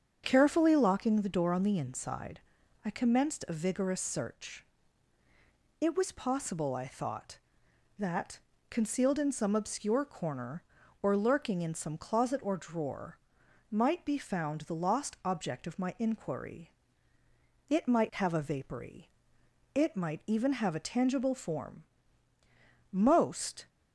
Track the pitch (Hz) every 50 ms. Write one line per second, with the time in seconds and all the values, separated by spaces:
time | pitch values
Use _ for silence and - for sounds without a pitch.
0 | _ _ _ _ - - - 262 285 285 - 339 320 320 311 302 247 190 190 202
1 | - 226 214 214 196 208 - 185 170 175 175 180 190 208 202 175 139 123 131 -
2 | - 131 123 - - - - - _ _ _ _ _ _ _ _ _ 214 - -
3 | 247 240 233 254 285 311 - - - - 165 156 160 185 185 - 190 185 185 -
4 | - - - 160 123 - - _ - - - - _ _ _ _ _ _ _ _
5 | _ _ _ _ _ _ _ _ _ _ _ _ _ _ _ _ 302 330 302 370
6 | 381 - - - - 254 262 277 - - 190 160 156 139 127 127 131 139 - -
7 | 156 120 107 107 - - - - _ _ _ _ _ _ _ _ _ _ _ -
8 | 208 175 170 190 - - - - _ _ _ _ _ _ - 240 220 - - -
9 | 247 269 285 302 294 285 254 - 226 196 208 214 214 - - - - 208 220 269
10 | 285 - - - 180 160 139 127 120 120 143 175 _ _ _ _ - - _ _
11 | - 202 202 202 202 233 277 277 - - 190 175 170 165 160 - - 151 151 160
12 | - - - 226 247 233 277 - - 196 196 165 - - 160 170 151 135 107 104
13 | 113 165 - _ _ _ _ _ _ _ _ _ _ _ 214 208 233 277 349 349
14 | - - 285 180 - - 208 175 160 147 151 156 151 - 170 160 175 185 226 277
15 | 285 - - _ - 185 180 165 - 147 123 - - 170 - - 180 180 - -
16 | 226 226 220 - - - 131 120 - - - - 170 _ _ _ _ _ _ _
17 | _ _ _ _ _ _ _ _ _ _ _ _ _ _ 285 339 - - 240 233
18 | 220 - - - 202 180 170 156 143 139 151 135 - - 135 120 117 - - -
19 | - _ _ _ _ _ _ _ _ _ _ _ _ _ _ 269 302 330 - 196
20 | 175 156 151 175 _ - 214 220 233 269 - - 220 185 156 160 - - - 240
21 | 254 262 247 277 233 262 254 - - - 156 143 110 - - 160 - _ _ _
22 | _ _ _ _ _ _ _ _ _ _ _ _ - - _ _ _ _ - 185
23 | 208 262 320 339 196 127 - - - - - - - _ _ _ _ _